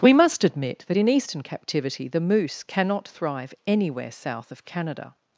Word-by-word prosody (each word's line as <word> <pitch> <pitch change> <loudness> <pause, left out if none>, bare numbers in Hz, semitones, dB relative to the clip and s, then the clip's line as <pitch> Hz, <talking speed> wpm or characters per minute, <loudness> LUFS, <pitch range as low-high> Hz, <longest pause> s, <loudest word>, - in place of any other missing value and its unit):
We 250 +2 +11
must 325 -4 +7
admit 140 -9 0
that 180 - +1
in 210 +4 +5
eastern 245 - +1
captivity 135 0 -4
the 165 -1 -1
moose 180 -4 +1
cannot 200 +1 0
thrive 135 -5 -6
anywhere 165 - 0
south 120 -2 -8
of - - -19
Canada. 165 -5 -7
170 Hz, 170 wpm, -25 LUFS, 135-205 Hz, -, We